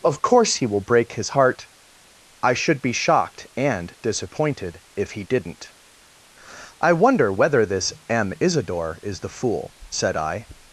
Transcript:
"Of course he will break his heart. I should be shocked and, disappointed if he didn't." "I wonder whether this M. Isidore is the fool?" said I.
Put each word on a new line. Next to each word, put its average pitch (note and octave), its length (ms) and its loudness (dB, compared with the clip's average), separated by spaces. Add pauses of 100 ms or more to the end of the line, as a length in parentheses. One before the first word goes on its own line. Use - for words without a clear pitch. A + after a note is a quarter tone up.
"Of D#3 200 0
course A#3+ 320 4
he - 100 -2
will G2+ 160 0
break A#2 320 2
his A2 160 -6
heart. C3 400 2 (720)
I B2+ 140 2
should C#3 260 0
be B2+ 100 -2
shocked - 640 0
and, A2 460 -4
disappointed G#2+ 800 -4 (140)
if G2 160 -4
he G2+ 120 -10
didn't." F#2 520 -4 (1040)
"I E3+ 140 4
wonder E3+ 400 4
whether A#2+ 320 4
this F#2+ 260 -2 (180)
M. G#2+ 300 0
Isidore F2 640 -2
is G2+ 160 -8
the - 100 -10
fool?" F#2 460 -6 (140)
said F#2 260 -2
I. E2 320 -6 (260)